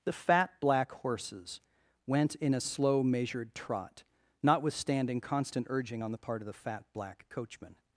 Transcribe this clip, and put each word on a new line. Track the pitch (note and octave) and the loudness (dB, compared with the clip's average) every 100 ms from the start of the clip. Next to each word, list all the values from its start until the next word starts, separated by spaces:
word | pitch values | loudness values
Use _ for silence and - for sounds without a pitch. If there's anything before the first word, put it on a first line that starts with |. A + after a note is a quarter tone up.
The | - | -4
fat, | - - F3 F#3 _ | -2 4 6 4 _
black | C#3+ C3+ C3 | 4 4 2
horses | - C3 A#2 - G2+ F2+ - _ _ _ _ - | -4 -2 -2 -6 -12 -14 -16 _ _ _ _ 0
went | C#3 D3+ | 2 2
in | - D3 | 2 0
a | C3 | 0
slow, | - - C#3 C#3 | -2 0 4 4
measured | C3 B2 B2 B2 A#2 | 4 2 -2 -6 -8
trot, | - - G#2+ F#2 - _ _ _ _ | -12 -6 -6 -6 -16 _ _ _ _
notwithstanding | D3 D3+ D3+ - - C3+ B2+ B2 | 4 4 2 -2 -2 0 0 -2
constant | - C#3 C#3 C3 A#2+ | 0 -2 0 -4 -2
urging | C3 A#2+ A#2 | -4 -4 -6
on | A2 | -6
the | A2+ | -6
part | - A2+ | -6 -6
of | G#2 | -6
the | |
fat, | - A#2 G#2+ - | -10 -8 -8 -10
black | A2+ G2 F#2 - | -10 -10 -12 -12
coachman. | - A2+ - E2+ E2 _ | -10 -10 -12 -18 -20 _